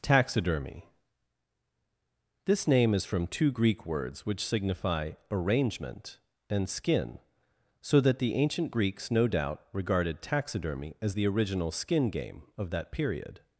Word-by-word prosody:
Taxidermy. 90 - +2 1.6
This 195 -2 +2
name 120 -7 +6
is 95 - 0
from 90 -4 -1
two 145 - +2
Greek 115 -6 +2
words 70 +6 -5
which 100 -1 -2
signify 90 -7 -1 0.2
"arrangement" 105 +4 -1 0.3
and 100 -2 -1
"skin," 95 - 0 0.6
so 145 - +6
that 135 -2 +4
the 120 -4 0
ancient 150 +3 +1
Greeks, 100 -1 -1
no 115 +1 +5
doubt, 75 -8 -2
regarded 90 -5 0
taxidermy 85 - -3
as 105 -3 -2
the 105 0 +1
original 95 -5 0
skin 130 - +1
game - - -8
of 100 - -4
that - - -5
period. - - -4
100 Hz, 130 wpm, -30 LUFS, 85-125 Hz, 1.6 s, name